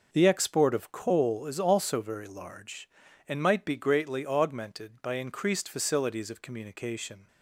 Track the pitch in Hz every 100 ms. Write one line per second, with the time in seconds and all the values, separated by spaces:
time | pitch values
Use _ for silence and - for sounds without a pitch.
0 | _ 151 147 143 - 156 143 120 - -
1 | - 175 123 110 147 139 180 196 - 120
2 | 107 107 101 98 92 95 101 - - _
3 | - - - 143 165 202 - 139 139 143
4 | 151 131 139 139 156 127 107 - 110 117
5 | 123 127 131 - 202 196 - 131 - 147
6 | 131 113 104 113 - 120 104 - 120 113
7 | - 101 98 _